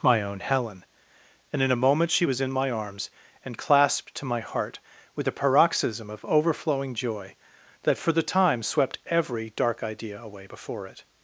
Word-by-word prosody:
my 120 -3 +6
own 100 -1 -5
Helen! 115 -7 -2 0.7
and 145 - 0
in 135 -1 +3
a 125 0 +2
moment 155 +5 +4
she 175 - +4
was 135 -5 +1
in 130 0 0
my 135 0 0
arms, 105 -3 -5 0.3
and 120 -3 -9
clasped 145 0 +3
to - - -7
my 120 -2 -1
heart, - - -4 0.4
with - - -1
a - - -1
paroxysm 130 -6 +3
of 105 - -11
overflowing 150 -4 +1
joy, 110 -5 -5 0.5
that - - +3
for 165 - 0
the 165 0 +2
time 175 -12 +3
swept 130 - 0
every 120 -10 -1
dark 120 -1 0
idea 110 -1 -6
away 100 -4 -12
before - - -9
it. - - -16
125 Hz, 180 wpm, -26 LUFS, 110-140 Hz, 0.7 s, my